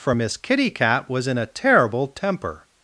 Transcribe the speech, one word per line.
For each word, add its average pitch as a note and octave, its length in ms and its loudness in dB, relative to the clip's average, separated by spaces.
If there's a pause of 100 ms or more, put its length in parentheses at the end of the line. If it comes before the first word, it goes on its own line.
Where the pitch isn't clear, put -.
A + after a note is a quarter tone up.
For B2+ 140 0
Miss A#2 240 -2
Kitty C4+ 320 0
Cat B2 400 0
was B2+ 180 -2
in B2+ 80 -2
a A#2 100 -2
terrible C3+ 640 2
temper. C#3 600 -6 (160)